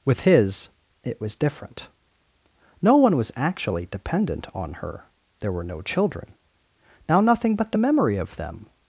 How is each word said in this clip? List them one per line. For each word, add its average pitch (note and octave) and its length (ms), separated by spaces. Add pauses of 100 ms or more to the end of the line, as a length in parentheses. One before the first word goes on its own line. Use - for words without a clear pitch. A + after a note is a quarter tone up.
With C3+ 180
his A#2 480 (340)
it - 180
was G#2+ 140
different: - 520 (920)
no A3 140
one C4 200
was A#2 200
actually A2+ 500
dependent - 680
on E2 220
her - 300 (340)
there G#2 120
were F2 120
no E2+ 180
children - 520 (760)
now! E3+ 140
Nothing A3+ 340
but G#3+ 160
the G#3+ 60
memory A3 420
of F2+ 180
them! E2 340 (180)